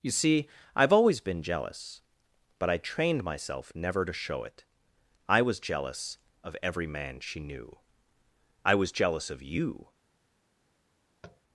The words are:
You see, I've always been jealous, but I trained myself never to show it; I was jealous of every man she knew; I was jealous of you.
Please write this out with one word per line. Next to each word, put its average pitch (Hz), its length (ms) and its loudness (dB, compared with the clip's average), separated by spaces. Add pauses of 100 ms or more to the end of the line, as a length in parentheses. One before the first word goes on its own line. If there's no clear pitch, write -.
You 131 100 -4
see, 156 360 2 (280)
I've 139 180 8
always 214 260 6
been 87 240 -4
jealous, 78 580 -6 (560)
but 87 120 0
I 87 80 2
trained 160 460 -2
myself 73 520 -8
never 90 280 -2
to 85 100 -4
show 67 300 -6
it; - 220 -16 (600)
I 107 140 8
was 120 180 2
jealous 71 600 -6 (220)
of 82 220 -10
every 87 240 -2
man 71 320 -8
she - 220 -10
knew; - 380 -12 (840)
I 98 120 6
was 95 180 2
jealous 85 360 0
of 67 120 -8
you. 98 480 -4 (1700)